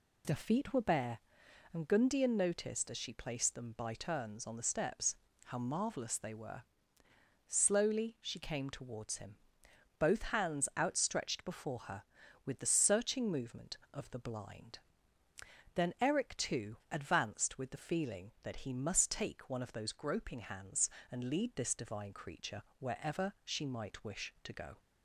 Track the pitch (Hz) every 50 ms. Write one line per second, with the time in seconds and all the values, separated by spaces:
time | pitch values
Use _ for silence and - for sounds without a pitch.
0 | _ _ _ _ _ - 151 - - - 220 254 - - - 262 220 - 170 143
1 | 123 120 117 - _ _ _ _ - - - - - - - 170 156 - 196 214
2 | 247 262 277 269 262 247 233 208 185 175 170 - - - 110 - - - 120 -
3 | - - 110 - - 120 117 120 - - - - 120 117 113 - 117 113 113 -
4 | - - 165 143 117 107 104 113 - 113 113 117 117 - - 233 185 - - -
5 | - - - _ _ _ _ _ - - - 123 123 123 139 175 208 226 - 139
6 | 117 110 - - - 110 110 110 110 107 95 - - _ _ _ _ _ _ _
7 | _ _ _ _ _ _ _ _ _ _ - - - - 196 202 208 214 214 214
8 | 226 226 - _ - - - 180 - - 160 139 135 135 - - 131 123 113 107
9 | 107 - - - 104 98 107 _ _ _ _ _ - - - - _ _ _ _
10 | 156 156 202 220 - - - 226 196 165 151 143 - - _ - 156 190 - -
11 | - - - 165 - - - - - 139 - - - 156 127 113 - - 98 101
12 | - _ _ - - - - - _ - 123 - 120 - - - - - 202 226
13 | 240 - - 269 240 214 170 139 117 113 - 117 117 - - - - _ - 139
14 | - - - 123 - - 113 107 98 101 95 - - 113 - - _ _ _ _
15 | _ _ _ _ _ _ _ - - - - - - - _ 180 170 175 - _
16 | 247 277 294 294 - _ - - - - 170 127 104 104 117 - _ _ - 156
17 | 143 - 180 165 127 107 98 - - - - - 131 127 - - - - 175 170
18 | 156 123 104 90 92 107 _ _ - 110 98 - - 139 127 127 135 160 185 -
19 | - - - - 220 - - - - - 131 127 127 - - 113 107 110 - -
20 | - 143 165 226 - - - 120 98 - 98 95 95 95 98 - - - - -
21 | - - - 123 123 123 143 185 233 247 _ - 120 - - - 120 - 110 104
22 | 104 101 - - - 98 82 - - - - 101 - _ _ _ 135 123 113 -
23 | - 151 147 - 190 202 - _ _ - - - 156 135 127 117 110 95 - -
24 | - 110 101 - - - _ _ _ - 107 - 80 69 - - _ _ _ _